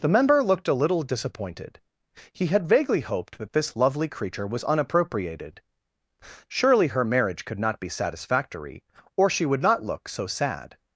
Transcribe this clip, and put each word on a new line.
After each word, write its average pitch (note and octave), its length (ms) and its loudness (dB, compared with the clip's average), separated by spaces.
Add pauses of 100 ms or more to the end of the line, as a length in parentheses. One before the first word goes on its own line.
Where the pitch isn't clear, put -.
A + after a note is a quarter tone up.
The D#3 140 2
member C#4 260 6
looked F#3+ 260 2
a D#3 60 4
little D#3 300 2
disappointed. G#2 760 -8 (540)
He - 140 -2
had F3 200 0
vaguely F3 340 2
hoped G2+ 360 -6
that G#2 160 -10
this D3+ 220 0
lovely C3+ 320 2
creature G2+ 400 -6
was A2 160 -4
unappropriated. A#2 1000 -2 (840)
Surely A#3+ 400 4
her B2 180 0
marriage A2 400 0
could G2 140 -8
not A2 200 -2
be F2+ 100 -8
satisfactory, E2 960 -6 (320)
or F#3+ 140 4
she F3+ 160 -2
would C3+ 160 0
not G3+ 220 2
look F2 260 -6
so - 160 -6
sad. F2+ 500 -6 (200)